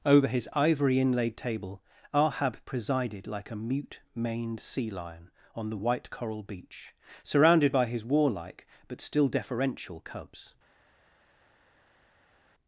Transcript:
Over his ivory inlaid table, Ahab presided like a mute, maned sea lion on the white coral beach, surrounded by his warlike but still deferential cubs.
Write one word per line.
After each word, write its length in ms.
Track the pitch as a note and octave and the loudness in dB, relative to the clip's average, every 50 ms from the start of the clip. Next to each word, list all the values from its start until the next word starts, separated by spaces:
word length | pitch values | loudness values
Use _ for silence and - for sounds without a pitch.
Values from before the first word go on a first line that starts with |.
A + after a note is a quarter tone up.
| _ | _
Over 220 | D3 C#3+ C#3+ C3+ | 8 8 8 8
his 220 | A#2 A#2+ B2 - - - | 6 0 -2 -2 -2 0
ivory 460 | D3 C#3+ E3 D#3+ C#3 C#3+ C3+ B2+ C3 | 2 2 2 2 2 2 4 4 4
inlaid 380 | C3 C3 B2 B2 A#2+ A#2 A2+ | 4 4 2 2 0 -2 -4
table, 460 | - - B2 A2+ G#2 G2 F#2 G2+ - _ _ _ - - - - | -4 -4 -4 -4 -4 -4 -8 -10 -12 _ _ _ -20 -14 0 2
Ahab 500 | D3 D3+ D3+ - - C#3+ C3 - - _ | 2 2 2 2 0 -2 -2 -2 -4 _
presided 640 | - - B2 A2 - C3+ C3 B2+ - A#2 G2 F#2+ | -6 -6 -4 -2 0 0 0 0 -2 -6 -8 -8
like 240 | - A2+ G#2 G#2 - | -8 -8 -8 -8 -8
a 40 | A#2 | -8
mute, 460 | G#2+ A2 A#2 C3 C#3+ D3 - - - _ _ _ | -6 -2 -2 -2 -2 -4 -6 -16 -20 _ _ _
maned 440 | A2+ A#2 A#2 A2+ A#2 A#2 A2+ A2+ A2 | -2 -2 -2 -2 -2 -4 -4 -6 -6
sea 300 | - - - C#3 A#2 A2 | -8 -6 -4 -4 -4 -4
lion 400 | G2+ F2+ E2+ E2+ E2 E2+ E2+ - _ _ - _ _ | -4 -6 -8 -8 -10 -14 -18 -20 _ _ -20 _ _
on 140 | A#2 A2 A2 | -6 -4 -4
the 80 | A2 | -4
white 340 | G2 G2+ A#2 B2 B2 - - | -2 0 0 0 -2 -4 -12
coral 320 | - - B2 A2 A2 G#2+ | -10 -8 -6 -6 -6 -6
beach, 520 | G2+ G2+ G#2 F2+ - _ - - - - _ _ _ - - - | -8 -8 -10 -10 -10 _ -18 -18 -18 -18 _ _ _ -20 -20 -18
surrounded 500 | _ - - C#3+ D3 E3 F3 E3 D3 C3+ | _ 0 4 6 6 8 8 6 6 4
by 140 | A#2+ C3+ B2 | 4 2 0
his 180 | A2+ A#2+ A#2 G#2+ | 0 -2 -6 -2
warlike 640 | A#2 C#3 D#3 D3+ C#3 G#2 F2 E2+ F#2+ - - - _ - - - _ | 0 2 2 4 2 0 -2 -8 -10 -14 -18 -20 _ -20 -20 -14 _
but 140 | B2 - | -12 -10
still 260 | - - - D3 C#3+ C3 | -10 -2 2 2 2 2
deferential 720 | C#3 B2 G#2+ - B2+ A#2 C3+ C3+ A#2+ - - - F2 E2 | 2 -2 -4 -2 -2 -2 -2 -2 -2 -6 -10 -12 -12 -12
cubs. 540 | _ - - G2+ D#2+ C#2+ - - - - _ _ _ _ _ _ _ _ _ _ _ _ _ _ _ _ _ _ _ _ _ _ _ _ _ _ _ _ _ _ _ _ _ _ _ _ _ _ _ _ _ _ _ | _ -10 -10 -10 -12 -12 -18 -20 -20 -20 _ _ _ _ _ _ _ _ _ _ _ _ _ _ _ _ _ _ _ _ _ _ _ _ _ _ _ _ _ _ _ _ _ _ _ _ _ _ _ _ _ _ _